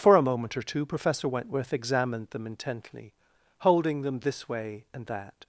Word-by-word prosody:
For 205 -1 +11
a 180 - +8
moment 120 -4 -1
or - - -2
two 150 0 -3
Professor 155 -1 0
Wentworth 130 +1 -3
examined 125 -3 0
them 110 - -8
intently, 110 -2 -9 0.5
holding 170 -5 +5
them 135 -2 -3
this 140 0 -3
way 110 -2 -6
and 125 -4 -10
that. 100 0 -7
130 Hz, 175 wpm, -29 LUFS, 115-145 Hz, 0.5 s, For